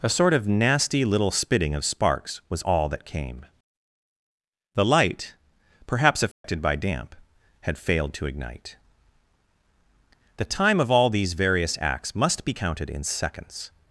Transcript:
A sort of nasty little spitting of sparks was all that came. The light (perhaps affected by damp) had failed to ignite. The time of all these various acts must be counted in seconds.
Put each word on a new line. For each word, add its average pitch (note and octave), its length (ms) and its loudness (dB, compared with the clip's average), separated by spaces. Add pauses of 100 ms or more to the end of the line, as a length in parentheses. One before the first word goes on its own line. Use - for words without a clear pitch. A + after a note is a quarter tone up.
A A2+ 60 0
sort F3 240 4
of A2+ 140 2
nasty B2+ 580 2
little G#2 240 2
spitting E2+ 460 0
of C#2+ 100 -4
sparks - 640 -2
was F2 140 -4
all E2 260 0
that - 160 -6
came. B1+ 420 -8 (1300)
The G2+ 120 2
light C3+ 500 2 (500)
(perhaps C3+ 380 2
affected - 380 -4
by D2+ 140 0
damp) D2 400 -6 (460)
had D#2+ 160 -4
failed D#2 360 -2
to - 120 -8
ignite. C2+ 520 -10 (1600)
The B2 80 -2
time G3 340 2
of B2 100 2
all B2 200 6
these G2 240 0
various F2+ 480 2
acts C#2 340 -4
must C#3 300 -2
be C3 80 -4
counted E2 400 -4
in C#2+ 120 -8
seconds. - 680 -8 (200)